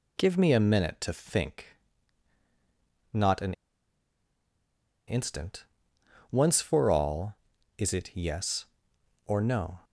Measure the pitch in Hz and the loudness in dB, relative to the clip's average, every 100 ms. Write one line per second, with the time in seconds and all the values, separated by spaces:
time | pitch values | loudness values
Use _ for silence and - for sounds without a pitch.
0 | _ - 190 180 180 120 104 104 85 - | _ -2 0 4 4 6 6 4 0 -4
1 | - - - 107 71 - - _ _ _ | -10 -8 -4 -4 -4 -10 -20 _ _ _
2 | _ _ _ _ _ _ _ _ _ _ | _ _ _ _ _ _ _ _ _ _
3 | _ 110 98 95 95 90 _ _ _ _ | _ 2 2 2 -2 -8 _ _ _ _
4 | _ _ _ _ _ _ _ _ _ _ | _ _ _ _ _ _ _ _ _ _
5 | - 120 - - 78 - _ _ _ _ | -6 -6 -4 -8 -10 -14 _ _ _ _
6 | _ - _ 120 156 - - 156 123 78 | _ -20 _ 2 2 2 2 2 4 2
7 | 73 76 101 - _ _ _ - 101 92 | 2 -4 -8 -12 _ _ _ -6 -2 -2
8 | - 87 85 78 - - - _ _ _ | -6 -6 -4 -4 -6 -8 -10 _ _ _
9 | _ _ - 104 110 120 82 90 _ | _ _ -4 -2 0 -2 -4 -10 _